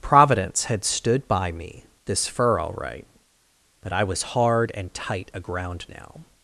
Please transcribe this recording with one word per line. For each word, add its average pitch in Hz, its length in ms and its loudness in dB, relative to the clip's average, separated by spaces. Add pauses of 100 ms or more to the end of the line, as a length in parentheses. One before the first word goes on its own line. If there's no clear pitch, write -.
Providence 135 640 6
had 107 180 -2
stood - 440 0
by 92 240 0
me 82 340 -12 (200)
this - 220 -2
fur 117 320 2
all 80 140 -4
right, 65 340 -10 (760)
but - 120 -6
I 95 100 2
was 95 200 -2
hard 117 520 2
and 92 180 -8
tight - 400 -8
aground 90 540 -6
now. - 340 -18 (220)